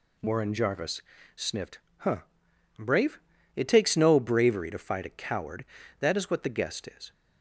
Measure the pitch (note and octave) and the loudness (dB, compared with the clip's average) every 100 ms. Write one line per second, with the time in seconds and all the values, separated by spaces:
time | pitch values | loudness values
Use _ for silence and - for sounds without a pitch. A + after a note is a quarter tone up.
0 | _ _ A2 A2 G#2 G#2+ A2 F#2+ E2+ - | _ _ -2 -2 -2 -2 -2 -2 -8 -10
1 | _ - - - - G#2+ F2 - _ _ | _ -20 -20 -10 -6 -6 -8 -12 _ _
2 | G3+ G#2+ - _ _ _ _ - A2 D3+ | -4 -4 -8 _ _ _ _ -12 0 0
3 | D4 - _ _ _ - C3 A3+ - D#3+ | 0 -6 _ _ _ -8 4 4 4 4
4 | D#3+ D3+ A2+ A#2 A#2+ G#2 E2 F2+ - F#2+ | 6 6 4 4 4 2 -6 -8 -6 -6
5 | F2 - - A2 D#2 F#2 - - - _ | -6 -12 -6 -6 -6 -12 -16 -20 -20 _
6 | C#3+ G#3 F3+ F3 C3+ A2 E2 - - - | -2 -2 -2 -4 -2 -4 -4 -6 -16 -18
7 | - _ _ _ | -20 _ _ _